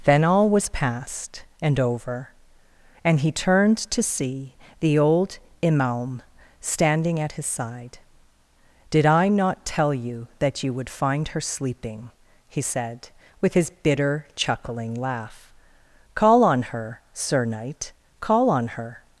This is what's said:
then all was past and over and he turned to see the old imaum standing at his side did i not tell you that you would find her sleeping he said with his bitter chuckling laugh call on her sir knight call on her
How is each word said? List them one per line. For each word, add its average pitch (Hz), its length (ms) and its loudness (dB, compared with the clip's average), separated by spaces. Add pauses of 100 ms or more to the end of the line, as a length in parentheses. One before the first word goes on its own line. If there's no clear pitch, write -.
then 147 200 6
all 196 260 4
was 202 200 2
past - 720 -6 (180)
and 143 180 2
over 123 500 -4 (720)
and 165 160 4
he 151 120 2
turned 196 460 4
to - 240 -4
see 135 540 -6 (240)
the 156 180 4
old 160 400 2 (240)
imaum 127 600 0 (380)
standing 160 600 0
at 151 140 -4
his 151 120 -10
side 120 540 -10 (920)
did 156 160 4
i 160 220 4
not 196 380 0
tell 147 280 0
you 120 340 -8 (120)
that 139 240 -2
you 135 100 -2
would 123 160 -8
find 143 400 -2
her 160 120 -6
sleeping 120 680 -8 (380)
he - 120 -4
said 120 480 -6 (300)
with 190 140 0
his 175 160 2
bitter 143 680 -2
chuckling 117 600 -6
laugh 120 540 -8 (640)
call 226 280 6
on 139 200 4
her 113 380 -10 (120)
sir 131 320 0
knight 113 480 -8 (260)
call 240 300 2
on 123 200 0
her 117 340 -12 (160)